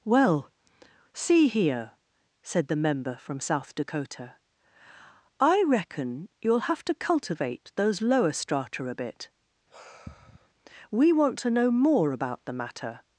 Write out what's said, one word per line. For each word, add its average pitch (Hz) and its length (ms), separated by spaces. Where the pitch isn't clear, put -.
Well, 214 440
see 330 340
here," 147 440
said 160 280
the 160 60
Member 139 420
from 139 220
South 139 360
Dakota," 139 580
I 349 280
reckon 156 600
you'll 226 240
have - 200
to 339 100
cultivate - 800
those 202 260
lower 233 300
strata 139 540
a 123 100
bit. - 340
We 285 200
want 302 280
to 247 100
know 240 220
more 240 420
about 127 320
the 127 80
matter." 120 480